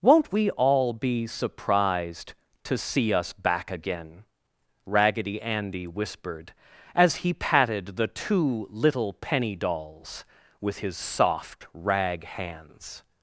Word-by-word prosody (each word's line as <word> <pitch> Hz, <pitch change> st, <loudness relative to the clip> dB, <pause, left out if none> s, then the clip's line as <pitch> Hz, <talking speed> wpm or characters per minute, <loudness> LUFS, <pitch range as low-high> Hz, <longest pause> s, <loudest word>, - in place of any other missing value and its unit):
"Won't 295 Hz, -, +7 dB
we 210 Hz, 0 st, +3 dB
all 130 Hz, -2 st, +3 dB
be 115 Hz, 0 st, -2 dB
surprised 95 Hz, -6 st, -1 dB, 0.3 s
to -, -, -1 dB
see 115 Hz, -6 st, 0 dB
us 90 Hz, 0 st, 0 dB
back 95 Hz, -1 st, -1 dB
again!" 85 Hz, 0 st, -7 dB, 0.6 s
Raggedy 105 Hz, +1 st, +3 dB
Andy 100 Hz, -5 st, -3 dB
whispered 85 Hz, -3 st, -7 dB, 0.4 s
as 175 Hz, -1 st, +6 dB
he 175 Hz, 0 st, -1 dB
patted 105 Hz, -, +2 dB
the 115 Hz, -1 st, +1 dB
two 140 Hz, -, 0 dB
little 115 Hz, -2 st, +1 dB
penny 120 Hz, -9 st, -1 dB
dolls 80 Hz, -3 st, -6 dB, 0.4 s
with 100 Hz, 0 st, -3 dB
his 95 Hz, -5 st, -5 dB
soft -, -, 0 dB
rag 90 Hz, -1 st, -1 dB
hands. 80 Hz, -5 st, -11 dB
100 Hz, 120 wpm, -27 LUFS, 90-120 Hz, 0.6 s, Won't